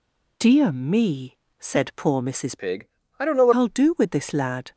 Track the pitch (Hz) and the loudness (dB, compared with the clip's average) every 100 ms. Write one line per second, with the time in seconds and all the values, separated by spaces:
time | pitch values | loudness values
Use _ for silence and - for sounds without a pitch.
0 | _ _ _ _ 226 277 262 127 131 214 | _ _ _ _ 4 4 2 -2 -2 0
1 | 220 139 127 _ _ _ - - 131 - | 0 -4 -10 _ _ _ -4 -4 -4 -4
2 | 160 135 127 127 131 - 95 95 - _ | -2 -2 -4 -6 -8 -8 -6 -8 -10 _
3 | _ _ 285 269 247 240 240 - 294 339 | _ _ -2 4 4 4 2 2 0 2
4 | - 143 - 151 127 127 - | -2 -2 -4 -4 -4 -6 -10